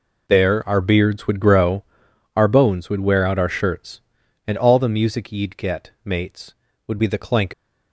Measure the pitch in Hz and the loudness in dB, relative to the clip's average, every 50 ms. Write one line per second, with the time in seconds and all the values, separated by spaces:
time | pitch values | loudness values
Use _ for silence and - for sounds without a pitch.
0 | _ _ _ _ _ _ 107 95 95 95 104 110 - 101 101 101 90 92 107 107 | _ _ _ _ _ _ 2 4 4 2 0 -2 -2 -2 -2 -2 0 2 2 4
1 | 104 104 104 - - - 104 95 101 104 98 95 90 87 92 101 _ _ _ _ | 2 2 -2 -4 -6 -6 -6 0 2 4 4 4 4 2 -2 -4 _ _ _ _
2 | _ _ _ _ _ _ _ 107 107 104 110 135 139 110 95 90 87 - 104 98 | _ _ _ _ _ _ _ 0 0 4 4 4 4 4 0 -4 -6 -6 -6 -2
3 | 98 98 98 95 92 92 98 95 90 87 - - - 95 82 - _ - - _ | 0 0 2 2 2 0 0 -2 -2 -4 -4 -4 -4 -4 -4 -6 _ -20 -20 _
4 | _ _ _ _ _ _ _ _ _ - 104 - 120 120 123 127 131 117 107 107 | _ _ _ _ _ _ _ _ _ -8 -6 0 2 2 4 4 2 -2 -2 0
5 | 113 113 - 120 104 - 104 101 101 95 - - - 95 87 80 _ - _ _ | -2 -2 -2 -6 -10 -8 -6 -6 -6 -6 -6 -8 -6 -6 -6 -8 _ -20 _ _
6 | _ 98 92 87 90 85 _ - - - _ _ _ _ _ _ _ - 110 104 | _ -6 -6 -6 -6 -8 _ -20 -20 -20 _ _ _ _ _ _ _ -10 -4 -2
7 | 113 101 107 - - - 123 110 101 92 - _ _ _ _ _ _ _ | -2 -2 -2 -6 -4 -2 0 0 0 -2 -8 _ _ _ _ _ _ _